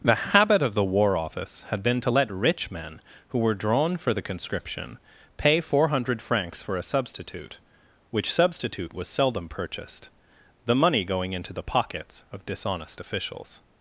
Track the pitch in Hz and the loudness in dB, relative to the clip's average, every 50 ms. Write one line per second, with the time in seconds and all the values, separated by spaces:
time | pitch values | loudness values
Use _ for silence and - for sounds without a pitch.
0 | - 127 113 - - - - 202 214 208 214 185 147 117 101 107 101 95 92 101 | 6 4 4 4 2 4 6 6 6 6 4 2 2 2 2 2 2 4 4 4
1 | 104 101 95 82 80 80 - 95 95 - - - - - 113 101 98 120 123 127 | 4 4 2 0 -2 -4 -6 -8 -8 -8 -10 -12 -6 -6 -6 -2 0 0 0 0
2 | - 127 120 135 135 107 98 92 104 151 175 - - - 98 85 78 78 78 - | 0 2 2 2 2 2 -2 0 0 0 0 0 -6 -8 -8 -10 -10 -10 -14 -16
3 | _ - - - _ _ - 120 113 113 107 95 104 107 113 135 151 170 185 170 | _ -20 -20 -20 _ _ -2 2 2 2 2 2 2 2 4 4 4 2 -2 -2
4 | - - 107 95 - - 95 90 - - - - - - - - - 62 - - | 0 0 0 0 -2 -4 -6 -6 -4 -4 -4 -4 -4 -6 -8 -8 -8 -10 -12 -16
5 | _ - - - - _ _ - - 147 156 170 160 - - 139 156 151 151 131 | _ -20 -20 -20 -20 _ _ 2 4 4 4 4 2 2 2 2 4 4 2 0
6 | 120 131 123 110 - - 120 107 90 85 - - - - 98 90 87 - - 139 | 0 0 -2 -4 -2 0 0 0 0 -4 -8 -10 -6 -4 -4 -2 -2 0 0 0
7 | 127 - - - 85 - - 90 73 - - - _ _ _ _ _ _ _ _ | -2 -2 -10 -12 -12 -10 -10 -12 -12 -12 -16 -20 _ _ _ _ _ _ _ _
8 | _ _ - 107 98 - - - 170 180 170 - - 110 - - 87 80 - 92 | _ _ -2 -2 0 2 4 6 4 4 4 -2 -4 -4 -4 -6 -8 -6 -6 -4
9 | - - - - 139 131 117 101 85 80 - - 90 - - - - - - - | -2 0 2 2 2 2 2 -2 -6 -6 -6 -6 -6 -6 -6 -12 -12 -12 -12 -14
10 | - - _ _ _ _ _ _ _ _ _ _ _ 120 120 131 143 180 147 110 | -14 -16 _ _ _ _ _ _ _ _ _ _ _ 0 4 4 4 4 4 2
11 | 92 90 95 92 92 92 95 90 87 - 92 98 - - - 127 113 - - 80 | 2 2 0 0 0 -2 -4 -6 -6 -6 -8 -8 -8 2 2 2 2 2 -6 -10
12 | - _ - - - _ - 92 - - 98 - - 104 95 85 78 - - - | -10 _ -12 -14 -12 _ -14 -10 -6 -6 -4 -2 -2 -2 -2 -2 -4 -8 -10 -10
13 | 87 - - 95 - - - - - - - - _ _ _ _ | -8 -6 -4 -4 -4 -6 -8 -10 -10 -12 -12 -12 _ _ _ _